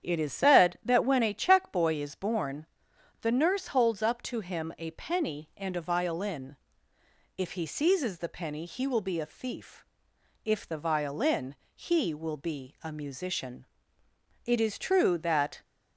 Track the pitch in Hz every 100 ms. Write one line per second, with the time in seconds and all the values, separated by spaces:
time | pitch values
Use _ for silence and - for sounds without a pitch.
0 | - 165 151 - 277 262 180 - - 247
1 | 233 262 220 202 - 381 - 180 165 156
2 | 147 - 202 226 139 143 156 _ _ _
3 | _ _ 226 247 320 392 - 262 233 214
4 | 220 - - 240 180 175 160 - 165 -
5 | - 359 240 147 156 - 196 175 165 175
6 | 180 165 208 147 131 143 _ _ _ _
7 | _ _ _ - 185 185 165 - 311 381
8 | 254 175 165 - 160 151 170 - 269 247
9 | 190 170 151 - 254 151 - - _ _
10 | _ _ _ _ 220 214 - 156 165 156
11 | 143 147 294 156 131 143 _ _ - 339
12 | 202 151 160 151 170 147 131 _ 160 151
13 | 143 131 180 - 127 127 131 _ _ _
14 | _ _ _ _ - 233 220 - - 381
15 | 226 170 170 156 147 - _ _ _